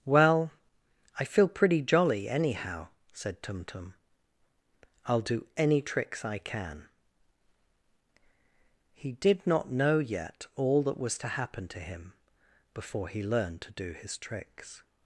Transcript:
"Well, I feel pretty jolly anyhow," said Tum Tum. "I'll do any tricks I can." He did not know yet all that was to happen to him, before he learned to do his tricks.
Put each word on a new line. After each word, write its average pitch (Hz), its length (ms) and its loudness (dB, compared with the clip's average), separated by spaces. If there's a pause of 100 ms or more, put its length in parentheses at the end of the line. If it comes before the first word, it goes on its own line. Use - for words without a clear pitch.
"Well, 160 460 6 (680)
I - 60 0
feel 196 220 6
pretty 175 340 4
jolly 131 460 4
anyhow," 110 600 -2 (260)
said - 300 -8
Tum 92 220 -8
Tum. 92 280 -12 (1120)
"I'll 120 160 2
do 117 240 -4 (120)
any 151 240 4
tricks - 440 -6
I 107 140 -6
can." 80 500 -10 (2000)
He - 180 -10
did 190 340 2
not 160 260 2
know 143 280 4
yet 104 560 -6
all 135 280 4
that 135 140 -2
was 120 220 -4
to - 80 -6
happen 117 420 -6
to - 100 -12
him, 87 340 -12 (600)
before 101 340 -6
he 104 160 -6
learned 98 380 -2
to - 100 -14
do 92 220 -8
his - 240 -12
tricks. - 680 -14 (220)